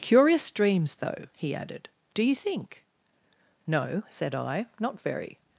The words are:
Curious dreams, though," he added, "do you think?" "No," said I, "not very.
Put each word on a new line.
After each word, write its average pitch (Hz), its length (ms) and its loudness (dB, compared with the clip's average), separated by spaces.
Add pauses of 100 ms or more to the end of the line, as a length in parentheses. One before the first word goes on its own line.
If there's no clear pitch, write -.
Curious 285 500 6
dreams, 190 440 2
though," - 380 -8
he 147 200 -6
added, - 360 -10 (240)
"do 214 100 0
you 269 120 4
think?" - 480 -8 (800)
"No," 147 440 -2
said 143 260 -4
I, 135 320 -4 (120)
"not 220 220 -4
very. - 380 -6 (200)